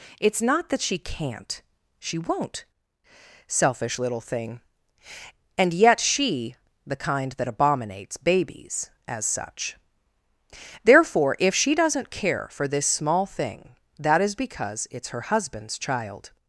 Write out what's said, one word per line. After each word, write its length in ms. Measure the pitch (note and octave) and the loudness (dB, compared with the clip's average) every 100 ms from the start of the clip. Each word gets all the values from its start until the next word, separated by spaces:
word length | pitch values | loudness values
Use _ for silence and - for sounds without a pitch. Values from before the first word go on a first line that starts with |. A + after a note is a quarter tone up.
| - - | -20 -2
It's 220 | G#3 - | 0 0
not 280 | A#3 D#4 E4+ | 0 0 -2
that 120 | - | -4
she 160 | - F#3 | -2 -4
can't. 640 | - - D3 A2 - - _ _ _ _ | -6 -6 -6 -6 -12 -14 _ _ _ _
She 180 | - E3 | -8 -6
won't 480 | E3+ F#4 - - - _ _ _ _ - - - _ | -4 -4 -4 -10 -16 _ _ _ _ -20 -20 -20 _
selfish 520 | - D3+ B2 A#2 - | 2 2 2 -4 -2
little 220 | B2 A#2 | -2 -4
thing. 400 | - A#2+ A2+ A#2+ _ _ _ _ - - - _ _ - | -4 -6 -6 -12 _ _ _ _ -20 -20 -20 _ _ 0
And 160 | F3+ | 0
yet 260 | E3+ A3+ A3+ | 6 6 6
she 560 | - - C#4 C#3 A#2 B2 _ _ - | 2 0 0 -2 -6 -10 _ _ -8
the 100 | C#3 | -6
kind 380 | - C#3 C3+ | -2 -4 -4
that 140 | - B2 | -4 -6
abominates 720 | A2 C#3+ C#3 G#2+ F#2+ G2 - | 2 2 2 -2 -10 -14 -2
babies, 720 | E3+ F#3 D#3+ - - - - _ - | 2 2 0 -8 -10 -10 -10 _ -10
as 180 | A#2 | -4
such. 540 | - - - - - - _ _ _ _ _ _ _ - - - | -4 -4 -6 -8 -10 -10 _ _ _ _ _ _ _ -20 -20 0
Therefore 520 | - - A3+ E3+ C#3 - | 8 8 8 2 0 2
if 140 | F#3 | 2
she 220 | - C4+ D#4 | 2 2 2
doesn't 340 | D#4+ C#4+ - | 2 0 -6
care 380 | - F#3+ B2 - | -4 -2 -2 -6
for 160 | - C#3+ | -6 -2
this 180 | C#3+ C#3+ | 0 0
small 400 | - D3+ F3 G3 | 0 0 0 0
thing, 500 | - C3 F#2 - _ _ - | -4 -6 -6 -18 _ _ -4
that 240 | D3+ D#3+ | 2 4
is 120 | G3+ | 4
because 540 | G3+ C4 - G#2 G#2+ - | -2 -8 -6 -6 -6 -10
it's 200 | B2 - | -10 -8
her 120 | A#2+ | -10
husband's 560 | - A3 F#3 G#2+ A2 - | -2 -2 -2 -12 -10 -8
child." 540 | - B2+ G#2+ G2 - _ | -4 -4 -4 -12 -18 _